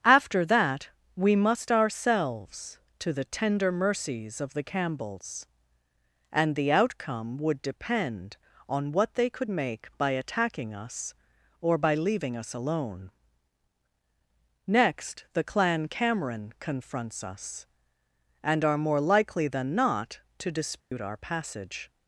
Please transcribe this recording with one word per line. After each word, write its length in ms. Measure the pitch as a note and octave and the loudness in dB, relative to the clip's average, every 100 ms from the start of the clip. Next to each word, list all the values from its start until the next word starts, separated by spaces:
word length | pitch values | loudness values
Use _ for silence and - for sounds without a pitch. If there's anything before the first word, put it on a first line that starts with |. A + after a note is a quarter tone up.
After 420 | A#3 C#4 - F#3+ | 10 8 6 0
that 440 | E3 A3+ D#3+ C3+ - _ _ | 4 4 4 0 -8 _ _
we 200 | - G3 | 2 4
must 360 | G#3 G#3 A#3 - | 6 4 2 2
ourselves 1080 | A3+ G#3+ - A#3+ A3 C#3+ A2+ F#2 - - - _ _ | 4 4 2 2 2 2 -4 -10 -14 -16 -18 _ _
to 140 | F3+ | -4
the 120 | C#3 | -2
tender 460 | - - A3 G#3 F#3+ | -4 0 0 2 2
mercies 720 | F3+ G3 G3+ - A#2 G#2+ - | 2 0 0 -4 -6 -8 -8
of 120 | C#3+ | -4
the 100 | D3 | -4
Campbells, 840 | C#3+ F#3 F3 D3 G#2+ G2 - - - _ _ _ _ _ _ _ _ | -4 -2 -2 -2 -6 -8 -12 -14 -14 _ _ _ _ _ _ _ _
and 240 | D3 D#3 | 2 2
the 160 | D3 C#3+ | 2 4
outcome 680 | D#3 B3 - - A#2 A2+ C3 | 4 4 0 -6 -6 -6 -2
would 240 | D#3 C#3 | -2 -2
depend 760 | C3+ - - A#3 D3+ G#2 F#2+ - _ _ - | -4 -8 -2 -2 -2 -4 -10 -16 _ _ -4
on 240 | C#3 C#3+ | -2 0
what 220 | D#3+ A3 | 2 2
they 160 | - A#3+ | 2 -2
could 220 | - A3 | -2 -2
make 400 | F3+ C3 A2+ - _ | -2 -2 -6 -12 _
by 140 | C#3+ | 0
attacking 640 | C3 - - A#3 - A2+ | 0 -2 -2 -2 -2 -8
us 420 | G#2 A2+ - - - _ _ _ _ | -8 -10 -12 -12 -14 _ _ _ _
or 160 | E3+ E3 | 0 2
by 180 | D#3 | 2
leaving 420 | D3+ F3 G#3+ C#3+ A#2+ | 2 0 -2 -4 -6
us 160 | A#2 | -8
alone. 580 | B2 B2+ E3 B2+ F2+ F#2+ _ _ _ _ _ _ _ _ _ _ _ _ _ _ _ - | -6 -2 -2 -4 -8 -14 _ _ _ _ _ _ _ _ _ _ _ _ _ _ _ 0
Next 580 | A3 G#3+ - - - _ | 4 4 2 -12 -16 _
the 100 | E3+ | -4
Clan 460 | - G#3 F3+ E3 D#3 | 0 2 2 2 -2
Cameron 640 | - A#3 A3 C3+ A2+ G#2 - | -2 0 0 -2 -4 -10 -10
confronts 640 | - C3+ - C3 A#2 - | -6 -6 -4 -6 -6 -8
us, 440 | G2 F#2+ - - - _ _ _ _ _ _ _ | -10 -10 -12 -14 -18 _ _ _ _ _ _ _
and 220 | D3+ D#3 | 0 2
are 140 | D#3 D3 | 2 2
more 240 | D#3 D3 | 2 0
likely 480 | D3+ G#3 G#3+ F3+ D3+ | 4 2 2 -2 -2
than 260 | C3+ C3 | -2 -2
not 460 | F#3 C4 A2+ A2+ - _ _ | 0 0 0 -6 -14 _ _
to 120 | F3 | -6
dispute 500 | D#3+ D3+ - _ B2 | -4 -6 -10 _ -6
our 160 | G2+ G#2+ | -6 -8
passage. 720 | - E3 - G#2+ F#2+ - - _ | -6 -6 -6 -12 -10 -12 -16 _